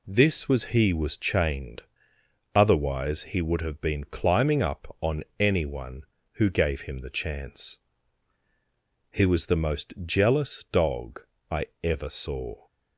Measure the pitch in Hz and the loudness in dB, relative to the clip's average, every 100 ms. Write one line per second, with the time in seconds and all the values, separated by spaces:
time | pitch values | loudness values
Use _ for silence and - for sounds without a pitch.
0 | - 101 151 - - 127 - 120 107 82 | 0 4 4 4 2 0 2 4 4 2
1 | 73 - - 98 80 69 64 57 _ _ | -2 -4 -2 0 0 -2 -8 -14 _ _
2 | _ _ _ _ _ 101 107 82 71 67 | _ _ _ _ _ 4 6 4 2 -2
3 | 69 76 - 92 80 82 82 73 80 73 | -4 -4 -4 -2 0 0 -2 -4 -4 -4
4 | 71 - 90 92 143 151 85 71 - - | -6 -2 2 2 2 0 -2 -4 -12 -4
5 | 80 78 - _ 104 95 73 71 65 65 | -2 -2 -8 _ 2 2 -2 -6 -10 -12
6 | - _ _ - 104 90 76 69 - 67 | -16 _ _ 0 2 4 0 0 -8 -10
7 | 64 - 82 71 69 - - - _ _ | -8 -8 -6 -6 -8 -10 -12 -12 _ _
8 | _ _ _ _ _ _ _ _ _ _ | _ _ _ _ _ _ _ _ _ _
9 | _ - 95 85 - 85 78 73 - - | _ 2 4 4 2 0 0 -4 -8 -12
10 | 85 95 104 143 139 - - 95 78 62 | -2 2 2 2 -2 -10 -2 2 2 -2
11 | 58 - _ _ _ 78 71 _ 82 73 | -8 -16 _ _ _ -4 -4 _ -2 -2
12 | 71 - - 67 62 52 _ _ _ | -4 -6 -4 -6 -8 -12 _ _ _